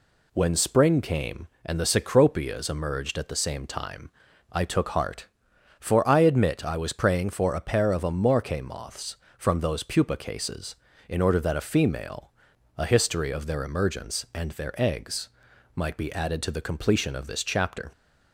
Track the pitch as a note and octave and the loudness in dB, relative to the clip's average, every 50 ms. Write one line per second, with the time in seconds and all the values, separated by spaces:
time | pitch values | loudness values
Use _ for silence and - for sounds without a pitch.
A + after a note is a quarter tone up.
0 | _ _ _ _ _ _ _ F2+ F2 E2+ E2+ D#2+ - - - C3 C#3+ E3 E3 C#3 | _ _ _ _ _ _ _ 2 2 2 2 0 -2 4 6 6 6 6 4 2
1 | - - F2 D#2 C2 A1+ - - E2 - _ _ _ - E2 E2 E2 - - A2 | 0 0 -4 -4 -4 -6 -8 -10 -14 -18 _ _ _ -4 -2 -2 0 2 0 0
2 | - - - B2+ C#3+ D3 - D#2+ C#2+ B1 G1+ - - - D#2 D2+ D2+ D2+ C#2 C#2 | 0 6 6 8 8 8 4 0 -4 -4 -6 -6 -6 -6 -4 -4 -4 -4 -4 -4
3 | C#2 - - - D2+ - D#2+ - - E2 D2 C#2+ C2+ - - - - G1+ G1+ - | -6 -6 -6 -6 -8 -4 -4 -4 -2 -2 -4 -6 -8 -8 -8 -8 -8 -8 -10 -12
4 | - - _ _ _ _ _ _ _ _ - F2+ F#2 - - F#2 F2 - - E2 | -16 -20 _ _ _ _ _ _ _ _ -2 -2 -2 0 0 0 0 2 0 0
5 | C2+ G1+ - - - _ _ _ _ _ _ _ _ _ _ _ - - A2 A2+ | 0 0 -6 -12 -18 _ _ _ _ _ _ _ _ _ _ _ -2 2 4 4
6 | - B2 C#3 D#3 E3 D#3+ C#3 B2+ G#2+ D#2+ C#2 - - D2+ E2 E2 D#2+ D#2+ - - | 6 6 6 8 8 6 6 6 4 2 2 -2 -4 -4 -4 -2 -4 -4 -2 2
7 | - G2+ F#2 F2+ F#2 G2+ - - F#2 F#2 C#2+ F2 - - - G#2+ G#2 G#2+ F#2+ E2+ | 2 2 2 2 0 -4 -2 0 0 0 0 -2 -4 0 0 2 2 2 0 0
8 | F2 F2 E2+ F2+ G2+ B2 C3+ A#2+ - - E2+ C#2+ C2+ C2+ - - - - - - | 0 0 0 2 2 4 2 2 0 -2 -6 -6 -6 -8 -12 -12 -14 -14 -14 -12
9 | - - - _ _ _ _ _ - - F2 E2+ D#2+ D#2+ D#2 D2+ - - - D#3+ | -12 -12 -12 _ _ _ _ _ 0 0 2 2 0 -2 -2 -4 -6 0 2 2
10 | D#3 - C#2 - - - G1+ - - - - - - - - _ _ _ _ _ | 2 2 -2 -6 -6 -10 -8 -6 -8 -8 -8 -10 -14 -14 -16 _ _ _ _ _
11 | - - F2+ F2 F#2 F#2 F2+ F2 D#2 E2 D2+ D2 - - - D#3 D#3+ G#2+ D2 A#1 | -12 -6 0 2 4 4 4 4 2 0 -2 -2 -6 0 2 2 4 4 0 -2
12 | G1+ G1+ - - - _ _ _ _ _ _ _ _ _ _ - D2+ - - D#2+ | -8 -10 -12 -14 -16 _ _ _ _ _ _ _ _ _ _ -6 0 4 4 4
13 | - - - E2+ D#2 C2+ C2+ D2+ D2+ D#2 D#2 C#2+ C#2 C#2 D2 E2+ G2+ F#2 - - | 4 2 -2 -2 -2 -2 -4 -4 -4 -4 -4 -4 -4 -4 -2 0 0 0 0 -4
14 | - - - - - _ - E2+ E2+ D#2 - - D2 C#2 - - B2 A2 D#2+ A#1+ | -10 -8 -8 -8 -8 _ -8 -6 -6 -6 -6 -6 -8 -8 -2 -2 0 0 0 -4
15 | A1+ - - - - - _ _ _ _ _ _ _ _ _ F#2 E2 D2+ - - | -8 -8 -8 -8 -8 -10 _ _ _ _ _ _ _ _ _ -4 -4 -4 -4 -6
16 | D#2+ D2 - - D#2+ D#2+ E2 E2 - - D2+ D#2+ - - E2+ - - - G#2+ G#2 | -8 -6 -4 -4 -2 -2 -2 -4 -4 -4 -6 -6 -6 -6 -6 0 2 2 2 2
17 | - - C2+ C2 C2+ C2+ A1 - - - - G#2 F#2 - - - - - _ _ | 0 -4 -6 -8 -8 -8 -8 -6 -6 -2 -2 -2 -2 -2 -4 -12 -14 -14 _ _
18 | _ _ _ _ _ _ | _ _ _ _ _ _